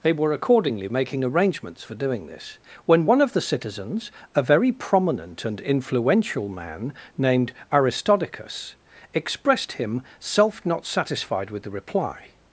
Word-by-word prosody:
They 160 +1 +4
were 155 -1 +1
accordingly 135 - +2
making 130 +2 -1
arrangements 175 +9 0
for - - -12
doing 130 -6 -3
this, - - -14 0.3
when 165 -1 +6
one 240 - +5
of 280 -4 +4
the 185 - +2
citizens, 120 - -5 0.2
a 145 - +4
very 150 - +5
prominent 170 - -1
and 105 -3 -4
influential 135 - +1
man, 90 - -9 0.2
named 125 -2 +2 0.2
Aristodicus, 140 - +1 0.4
expressed 270 -3 0
him 120 +1 -4 0.2
self 210 0 +2
not 170 -1 -1
satisfied 95 +2 -2
with 105 -1 -8
the 105 - -10
reply. 100 -1 -5
135 Hz, 140 wpm, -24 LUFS, 110-185 Hz, 0.4 s, when